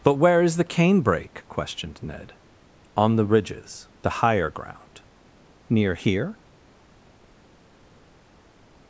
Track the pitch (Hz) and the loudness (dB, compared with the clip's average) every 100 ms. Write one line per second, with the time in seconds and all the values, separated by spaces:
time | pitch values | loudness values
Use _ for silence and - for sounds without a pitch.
0 | 147 143 175 175 175 165 170 - 170 196 | 2 4 4 4 2 0 -2 2 2 4
1 | 113 80 76 - - - 73 - 80 73 | 2 -2 -4 -18 -10 -8 -8 -10 -12 -12
2 | 78 73 90 - - _ _ _ _ - | -14 -14 -18 -20 -20 _ _ _ _ 0
3 | 107 113 104 110 - - - - - _ | 2 2 4 2 0 -14 -16 -20 -20 _
4 | 95 - 117 107 78 - - - - - | -6 0 0 0 -2 -6 -16 -20 -20 -20
5 | - _ _ _ - _ - 110 101 85 | -20 _ _ _ -20 _ -2 0 0 0
6 | 113 95 160 220 - _ _ _ _ - | -2 -2 -4 -10 -20 _ _ _ _ -20
7 | - _ _ _ _ _ _ _ - - | -20 _ _ _ _ _ _ _ -20 -20
8 | - _ _ _ _ _ _ _ | -20 _ _ _ _ _ _ _